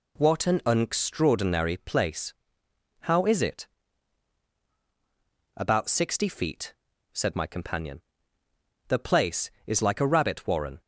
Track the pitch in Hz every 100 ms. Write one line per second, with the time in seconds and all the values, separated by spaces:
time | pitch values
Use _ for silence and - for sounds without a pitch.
0 | _ - 151 160 180 180 - 113 113 -
1 | - - 156 110 95 85 82 90 - 143
2 | 87 - - _ _ _ _ _ _ _
3 | - 170 190 208 95 - - _ _ _
4 | _ _ _ _ _ _ _ _ _ _
5 | _ _ _ _ _ - - 110 - -
6 | 170 - 202 - 82 - - _ _ _
7 | _ - 101 90 80 90 - 82 78 71
8 | _ _ _ _ _ _ _ _ _ 123
9 | - 170 92 - - _ - 110 104 -
10 | 139 160 135 87 - 85 73 69